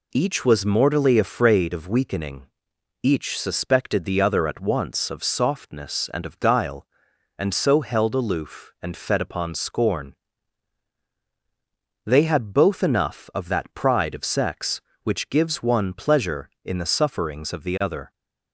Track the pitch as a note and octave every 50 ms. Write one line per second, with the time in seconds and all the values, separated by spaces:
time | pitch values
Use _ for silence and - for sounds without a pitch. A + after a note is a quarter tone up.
0 | _ _ _ B2 E3+ G3+ - - - B2+ A2+ G2+ G2 G#2 G2+ G#2+ C3 C#3+ D3 D3+
1 | C#3 C3+ B2 A2 F#2+ - - - A#2+ A#2 A2 F#2+ F2 E2 F2 E2 D#2 F2+ G#2 B2+
2 | C3+ _ - E2+ D2+ C#2+ C#2 C2+ C2+ _ _ _ _ _ _ _ _ _ _ _
3 | - C3 C#3+ - - - - - - F#2+ F2+ - - _ C3+ C3 - - - G2
4 | D#2+ F#2+ F#2+ F#2+ F#2+ G#2 G2+ F2+ E2 D2+ C#2+ - F#2+ G2+ A#2+ C3+ F#2+ B1+ - -
5 | - - D#2+ - - - - - B2 C3 D3 - - _ - D2 D2 D2 - -
6 | - - - E2+ E2 D#2+ - _ - A2+ B2 B2 F#2 D2 C#2 C#2 _ _ _ _
7 | _ _ _ _ _ _ _ - G2 G2+ F#2+ - - C#3 C#3 D#3+ C3 - B2 A2
8 | A2 A2 A2+ C3+ B2 G#2+ F2+ D#2+ D#2 - - - - - _ _ - F2 E2+ -
9 | - - G#2+ F#2 F2+ _ - F2+ F2 E2 E2 - - - - - A#2+ A2 F2+ D2+
10 | C#2 C#2 - _ _ _ _ _ _ _ _ _ _ _ _ _ _ _ _ _
11 | _ _ _ _ _ _ _ _ _ _ _ _ _ _ _ _ _ _ _ _
12 | _ A2 A#2 C#3+ D#3+ D#3+ D#3+ C3 A2+ G2+ F#2+ C3 D#3 G3 G3 - G3 D#3+ B2 G2+
13 | D#2+ D2+ - - - - - G2 F2 F2 F#2 E2 - - _ - - C3+ B2 G#2+
14 | E2+ D#2 C#2+ D2 - - - C#3 B2+ F2 D2 _ - - - - _ _ _ _
15 | _ A2 G2+ - - _ - D3+ E3 D#3+ D#3 - - A#2+ A#2+ A2+ G2+ F#2 F2+ -
16 | - - D3+ C#3+ G#2 F2+ D2+ C#2 C#2 _ _ _ _ - F#2 F2+ E2+ - - -
17 | D3+ C#3+ - - E2+ D#2 C#2+ D2+ D#2 - - D#2+ D#2 F2+ F2+ F#2+ G2 F2+ D#2+ C#2+
18 | C#2 - _ _ _ _ _ _ _ _